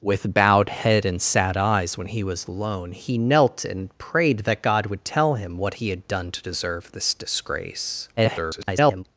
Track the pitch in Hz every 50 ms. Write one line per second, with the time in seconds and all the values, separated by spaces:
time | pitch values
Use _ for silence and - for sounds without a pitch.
0 | - 98 101 95 - 107 87 104 101 101 101 101 101 - - - - 113 110 107
1 | 101 98 90 110 - - - 117 95 92 92 95 98 107 107 98 90 85 - -
2 | 90 98 110 113 98 95 90 87 - - 92 95 104 107 104 92 87 87 90 -
3 | - - 123 113 113 123 143 151 139 123 - - - - - 95 95 95 _ _
4 | - - - 165 170 151 123 104 104 117 110 - - 120 107 107 104 104 101 95
5 | _ - - 151 156 156 139 110 98 87 87 90 95 101 - - 117 104 92 92
6 | - - 104 92 87 90 90 - - 92 87 - - 87 85 85 - - - -
7 | - - - _ - - - - - - 76 76 87 - - - - - - -
8 | - _ _ - 113 107 - - 82 80 78 - - - 95 95 147 143 101 95
9 | 92 _ _